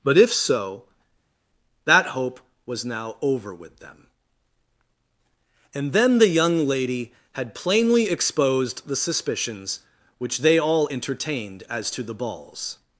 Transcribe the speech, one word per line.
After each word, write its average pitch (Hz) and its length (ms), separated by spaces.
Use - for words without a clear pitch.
But 139 140
if 240 160
so, 98 500
that 175 220
hope 127 320
was 117 200
now 113 360
over 120 320
with 85 260
them. 73 280
And 143 180
then 240 260
the 220 100
young 165 380
lady 127 460
had 123 220
plainly 226 560
exposed 135 800
the 139 80
suspicions 113 840
which 123 220
they 160 180
all 156 320
entertained 120 800
as 117 220
to 127 120
the 110 120
Balls. - 680